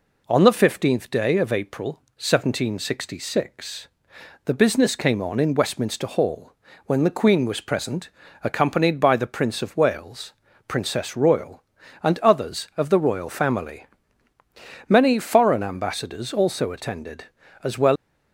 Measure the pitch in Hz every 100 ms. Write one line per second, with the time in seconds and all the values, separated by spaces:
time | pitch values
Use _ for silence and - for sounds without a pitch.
0 | _ _ _ 123 208 240 170 - 147 123
1 | - 120 107 185 139 110 101 - 98 -
2 | _ _ - 143 135 - 123 101 - -
3 | - 92 - 196 - - - - - _
4 | _ - - - - 131 226 254 247 -
5 | 143 107 90 107 156 139 - - 110 -
6 | 127 - 117 73 - _ _ - - 135
7 | 165 - 220 185 120 - - 104 - 156
8 | - _ - - - - 143 165 165 151
9 | 139 127 120 - 127 - 113 - 147 95
10 | 87 127 - _ _ _ - 131 95 120
11 | - 120 156 117 76 - _ _ - -
12 | 160 175 226 160 85 - - - 147 190
13 | 147 95 85 - 143 113 78 76 - _
14 | _ _ _ _ _ - - - - 220
15 | 269 233 - 226 233 120 101 92 98 -
16 | 110 - 131 214 190 - 104 87 - 85
17 | 78 78 - _ _ - 135 123 135 143
18 | _ _ _